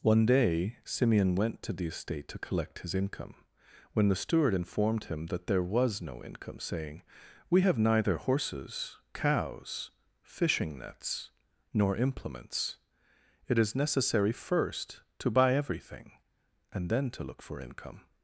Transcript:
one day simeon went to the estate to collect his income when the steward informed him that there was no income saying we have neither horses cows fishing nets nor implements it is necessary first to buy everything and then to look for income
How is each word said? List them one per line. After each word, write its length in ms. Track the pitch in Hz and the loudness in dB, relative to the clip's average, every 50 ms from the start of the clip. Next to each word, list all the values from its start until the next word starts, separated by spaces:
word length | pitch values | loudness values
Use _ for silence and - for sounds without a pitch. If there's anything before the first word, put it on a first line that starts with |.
one 240 | - 110 110 113 110 | 4 6 6 6 6
day 520 | 110 127 135 127 90 82 82 90 110 - - _ | 6 6 4 4 4 2 2 0 -2 -4 -8 _
simeon 520 | - - - 127 113 110 104 98 92 90 | -10 -2 0 2 4 6 6 6 4 4
went 260 | 92 107 113 - - | 2 2 0 -2 -6
to 120 | - - 92 | -8 -8 -4
the 120 | 85 87 | -4 -4
estate 420 | 82 - - - - 85 76 71 - | -6 -6 -8 -8 -6 -6 -6 -6 -10
to 100 | - - | -12 -12
collect 400 | - - - 87 78 - _ - | -6 -2 -2 -2 -2 -4 _ -10
his 160 | - 85 92 | -6 -2 -2
income 400 | 95 95 98 - - - - - - _ _ _ _ _ - - - - _ _ | 0 -2 -2 -4 -8 -12 -12 -12 -20 _ _ _ _ _ -20 -20 -20 -20 _ _
when 140 | - 104 | 4 4
the 80 | 101 - | 4 4
steward 400 | - - - 165 160 156 120 95 | 2 0 0 2 4 4 4 2
informed 500 | 90 87 - - - 104 107 113 110 - | 2 -2 -2 -2 0 0 2 0 -2 -4
him 220 | - 82 76 82 | -4 -6 -6 -4
that 180 | 85 90 87 - | -4 -4 -4 -2
there 160 | - 101 92 | 0 0 2
was 400 | 90 90 98 120 131 120 101 - | 2 2 0 0 0 0 -2 -4
no 220 | 87 73 64 58 - | -8 -8 -8 -10 -12
income 360 | - - - - - - - | -12 -12 -12 -12 -12 -10 -10
saying 440 | - - - 82 80 73 76 85 _ _ - - - - - - _ _ | -8 -6 -6 -6 -6 -8 -10 -14 _ _ -20 -20 -20 -20 -20 -20 _ _
we 100 | 170 190 | 2 4
have 180 | 175 202 151 | 4 4 2
neither 380 | 113 107 113 113 110 104 104 87 | 4 4 4 4 4 4 2 0
horses 800 | 80 - - 127 143 - - - 69 67 - - - - - - - _ _ | 0 2 0 0 0 0 -4 -6 -8 -10 -10 -10 -10 -10 -12 -12 -20 _ _
cows 800 | _ - - 147 147 120 80 69 58 - - - - - - - _ _ _ _ _ _ | _ -2 0 0 2 0 0 -4 -6 -10 -12 -12 -10 -10 -12 -12 _ _ _ _ _ _
fishing 560 | _ - - - 170 160 - - 98 78 73 | _ -20 -4 -2 0 0 2 0 -2 -4 -4
nets 540 | 65 57 52 - _ - - - - - - _ _ _ _ _ _ _ _ - | -8 -10 -12 -14 _ -10 -8 -8 -8 -10 -14 _ _ _ _ _ _ _ _ 2
nor 240 | 107 101 98 95 | 2 4 4 4
implements 800 | - 123 139 131 - - - 65 60 58 - - - - - - _ _ _ _ _ _ _ _ _ _ _ _ _ _ | 2 0 0 -2 -4 -10 -10 -10 -10 -12 -10 -6 -6 -6 -6 -8 _ _ _ _ _ _ _ _ _ _ _ _ _ _
it 120 | - 123 | 0 2
is 180 | 113 110 104 - | 2 2 2 2
necessary 560 | 131 143 147 - 135 120 - - 107 101 104 | -2 -2 0 0 0 0 2 2 2 2 2
first 680 | - - - - 180 175 113 85 - - - - - - _ _ _ | 0 -2 -4 0 0 0 0 0 -4 -8 -12 -12 -14 -20 _ _ _
to 120 | _ - 123 | _ -4 2
buy 240 | 110 131 131 127 131 | 4 4 4 4 4
everything 600 | 143 139 - 82 80 - - - - - - - _ _ _ _ _ _ _ _ _ _ _ | 0 0 -2 -6 -6 -6 -14 -16 -16 -16 -20 -20 _ _ _ _ _ _ _ _ _ _ _
and 180 | - 98 90 85 | -6 -4 -2 0
then 200 | 107 131 143 123 | 0 0 0 -2
to 140 | - - 71 | -6 -6 -8
look 180 | 65 - - | -8 -10 -12
for 180 | - - 76 71 | -12 -10 -10 -10
income 460 | 67 62 - - - 65 73 95 - _ _ _ | -10 -12 -12 -12 -14 -14 -14 -16 -20 _ _ _